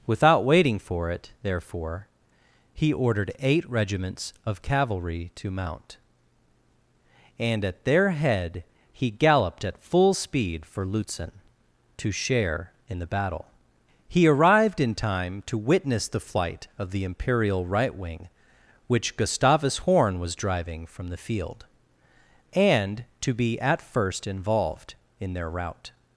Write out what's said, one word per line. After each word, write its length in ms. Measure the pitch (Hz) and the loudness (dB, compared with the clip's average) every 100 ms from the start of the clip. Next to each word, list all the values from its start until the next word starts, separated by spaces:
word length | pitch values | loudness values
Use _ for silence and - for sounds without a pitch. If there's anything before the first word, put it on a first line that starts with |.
| - | -2
Without 380 | 110 156 151 | 4 6 6
waiting 340 | 120 170 151 104 | 4 4 4 0
for 320 | - 87 85 | -4 -4 -2
it, 200 | 87 - _ | -4 -8 _
therefore, 640 | 101 90 - 87 80 87 - _ _ _ _ _ _ | -4 -4 -4 -8 -6 -8 -12 _ _ _ _ _ _
he 200 | - 156 | -2 -2
ordered 400 | - 123 104 95 - | 2 2 2 -2 -2
eight 300 | 131 160 - | 2 2 2
regiments 640 | 120 101 98 92 - - - | -2 0 -2 -4 -6 -12 -8
of 180 | - 101 | -6 -6
cavalry 680 | - 139 135 95 85 82 85 | -2 0 0 -2 -4 -6 -8
to 160 | - 104 | -8 -6
mount; 460 | 95 90 - - - _ _ _ _ _ _ _ _ _ _ _ _ _ - | -4 -6 -8 -16 -20 _ _ _ _ _ _ _ _ _ _ _ _ _ -6
and 260 | 117 110 | -2 0
at 220 | 98 - | -2 -2
their 260 | - 160 196 | 2 2 2
head 520 | 156 151 101 85 90 - _ _ | 2 2 2 -2 -8 -14 _ _
he 200 | - 127 | -4 -4
galloped 520 | 107 156 143 92 - | 2 4 4 2 -2
at 140 | 98 - | -8 -8
full 360 | - 175 190 | 0 4 4
speed 540 | 185 - 143 95 82 | 2 -2 -2 -2 -4
for 200 | - - | -8 -6
Lutzen, 460 | 95 107 104 - 87 - _ _ _ _ _ - | -2 -4 -4 -8 -10 -12 _ _ _ _ _ -6
to 140 | 110 | -6
share 600 | 95 - 127 92 78 87 _ _ | -4 -2 0 0 -2 -8 _ _
in 120 | 90 | -8
the 80 | 85 | -4
battle. 440 | 101 98 80 - _ _ _ _ _ _ | -4 -4 -6 -12 _ _ _ _ _ _
He 180 | 180 | 4
arrived 540 | 160 139 165 214 220 - | 6 8 6 6 4 0
in 160 | 123 | -2
time 480 | 104 110 92 90 98 | 0 -2 -2 -4 -8
to 120 | - 113 | -6 -4
witness 500 | 110 180 139 113 - | 2 0 2 -2 -2
the 140 | 107 | -6
flight 480 | - 104 87 90 - - | -4 -2 -2 -6 -16 -10
of 140 | 95 | -6
the 120 | 98 | -4
imperial 600 | 95 90 - 120 107 95 | -4 -4 -2 0 2 0
right 280 | 90 101 127 | 0 0 -2
wing, 360 | - 87 82 85 _ _ _ _ _ - | -4 -10 -10 -14 _ _ _ _ _ -2
which 300 | 120 - - | 0 0 -2
Gustavus 600 | 107 - 131 151 139 - | -2 2 4 4 2 -2
Horn 420 | - 185 113 90 | 2 4 4 0
was 160 | 87 - | -4 -4
driving 500 | 101 90 85 80 82 | -4 -4 -4 -10 -12
from 240 | - 90 | -12 -10
the 80 | 87 | -10
field, 480 | - 110 82 - - _ _ _ _ _ _ _ _ | -6 -6 -6 -10 -20 _ _ _ _ _ _ _ _
and 500 | 180 202 127 98 107 - _ | 2 4 4 0 -6 -10 _
to 120 | - | -4
be 260 | 117 117 113 | 0 0 0
at 220 | 131 165 | 0 -2
first 460 | - 127 95 - 107 | -2 0 0 -2 -8
involved 680 | 95 95 110 82 - - - _ _ | -6 0 0 0 -6 -16 -20 _ _
in 140 | 95 | -6
their 160 | 90 82 | -4 -4
rout. 420 | 87 87 - - _ _ | -6 -6 -10 -20 _ _